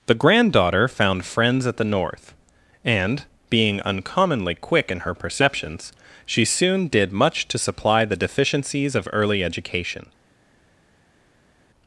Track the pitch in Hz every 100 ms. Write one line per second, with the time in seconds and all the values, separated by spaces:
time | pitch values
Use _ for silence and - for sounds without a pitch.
0 | - 117 143 220 233 110 90 95 123 -
1 | 101 95 92 - 117 131 123 - 107 101
2 | 82 - - - _ _ _ _ - 107
3 | 92 135 - _ _ 113 110 101 90 95
4 | - - 185 131 90 85 - 165 - 90
5 | 85 90 87 - 139 - 80 80 - -
6 | - - - - 110 - 180 190 170 110
7 | 95 98 147 - - 117 - - 107 110
8 | 110 92 92 - 135 147 135 143 139 123
9 | 90 107 104 101 87 85 - 90 85 -
10 | - _ _ _ _ _ _ _ _ _
11 | _ _ _ _ _ _ _ _